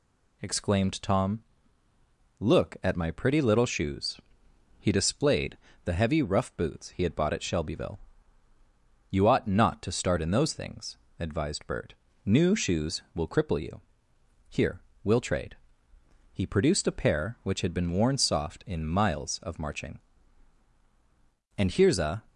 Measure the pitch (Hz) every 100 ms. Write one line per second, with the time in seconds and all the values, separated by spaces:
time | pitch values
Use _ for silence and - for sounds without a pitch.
0 | _ _ _ _ 98 - - 98 95 -
1 | - 98 95 110 _ _ _ _ _ _
2 | _ _ _ _ 101 135 85 - 95 87
3 | 82 - 127 151 127 107 120 - 73 69
4 | - - _ _ _ _ _ _ 110 95
5 | - - 147 101 69 - - - - 85
6 | 113 160 107 98 - - 82 - - -
7 | 87 - 78 - - 90 80 82 52 -
8 | - _ _ _ _ _ _ _ _ _
9 | _ 95 104 127 107 98 107 - - -
10 | 95 87 80 107 156 - - - - -
11 | _ - 82 76 73 73 - 60 - -
12 | _ _ 95 117 175 220 - 82 76 -
13 | _ 85 80 - - 82 67 - _ _
14 | _ _ _ _ _ - 98 - _ _
15 | 98 120 - 67 - - - _ _ -
16 | _ - _ - 95 98 131 208 - -
17 | 123 76 87 - 98 98 90 87 87 87
18 | 120 139 - 82 76 - - 82 78 90
19 | 107 73 - - - - 76 76 76 -
20 | _ _ _ _ - _ _ _ _ _
21 | _ _ _ _ _ - 98 - 190 147
22 | 76 101 _